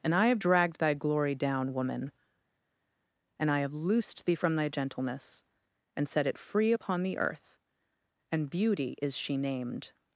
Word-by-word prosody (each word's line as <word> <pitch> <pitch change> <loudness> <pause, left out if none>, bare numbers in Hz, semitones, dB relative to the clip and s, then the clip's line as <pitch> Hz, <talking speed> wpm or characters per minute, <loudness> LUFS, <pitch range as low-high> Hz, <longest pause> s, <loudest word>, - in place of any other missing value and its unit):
And 165 +1 +2
I 215 +5 +6
have 245 -2 +4
dragged 175 -3 +4
thy 155 -2 +4
glory 145 -1 0
down, 135 -1 -1
woman, 130 +1 -3 1.3
and 155 - +2
I 145 0 +3
have 140 0 -3
loosed 195 +9 -1
thee 175 - +3
from 165 -1 +1
thy 155 -1 +1
gentleness, 135 -2 -5 0.5
and 145 0 -1
set 145 -1 +1
it - - -1
free 220 +2 +2
upon 185 -6 0
the 190 0 -2
earth, - - -3 0.7
and 155 -3 0
Beauty 185 - 0
is 140 -1 -1
she 140 - -2
named. 135 -3 -4
150 Hz, 165 wpm, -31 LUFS, 140-175 Hz, 1.3 s, I